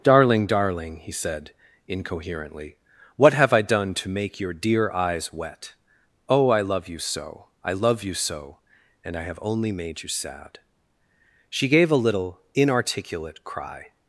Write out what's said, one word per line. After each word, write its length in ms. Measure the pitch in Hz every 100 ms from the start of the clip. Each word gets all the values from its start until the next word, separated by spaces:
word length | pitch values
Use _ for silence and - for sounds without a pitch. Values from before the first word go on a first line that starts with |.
"Darling 440 | 139 135 127 110 101
darling," 520 | 104 101 87 80 78
he 140 | -
said, 400 | - 87 78 76 _ _ _ -
incoherently, 920 | 95 90 85 82 82 76 76 76 _ _ _ - -
"what 180 | 143
have 180 | 139 135
I 100 | 113
done 320 | 101 107 98 92
to 120 | 98
make 320 | 95 101 -
your 140 | 95
dear 360 | 82 110 113 107
eyes 420 | 90 90 85 -
wet? 420 | 80 80 - - _ _ _ _ _ -
Oh, 200 | 135 131
I 120 | 110
love 260 | 101 95 87
you 100 | 80
so, 520 | - 80 76 - _ _
I 120 | 90
love 280 | 95 117 117
you 120 | 101
so, 460 | 85 - 78 71 - _ _ _ _
and 120 | - 85
I 60 |
have 160 | 85 87
only 300 | 107 113 110
made 300 | 92 82 80
you 60 | -
sad." 520 | - 73 69 - - _ _ _ _ _ _ _ _ _
She 180 | - 135
gave 240 | 151 170
a 40 | 147
little, 440 | 117 101 92 - _
inarticulate 920 | - 139 123 117 - - 87 80 -
cry. 440 | - - 69 69 - _